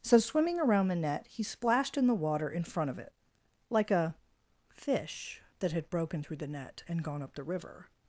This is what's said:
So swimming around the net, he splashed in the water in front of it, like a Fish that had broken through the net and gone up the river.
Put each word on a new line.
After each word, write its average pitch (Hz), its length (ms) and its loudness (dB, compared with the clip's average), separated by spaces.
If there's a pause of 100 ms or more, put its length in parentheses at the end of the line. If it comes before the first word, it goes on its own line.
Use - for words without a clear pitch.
So - 140 8
swimming 330 420 2
around 208 280 4
the 185 80 0
net, 151 340 -2
he - 140 -6
splashed 240 520 0
in 262 120 4
the 247 80 4
water 151 340 0
in 170 140 -2
front 156 260 -2
of 127 80 -6
it, - 160 -14 (560)
like 214 220 2
a 165 240 2 (540)
Fish - 720 -6 (180)
that 170 140 0
had 160 180 -4
broken 165 320 -2
through 151 160 -8
the 147 100 -6
net 143 400 -10
and 170 160 -2
gone 147 200 -4
up 135 100 -12
the 139 100 -10
river. 180 460 -8 (180)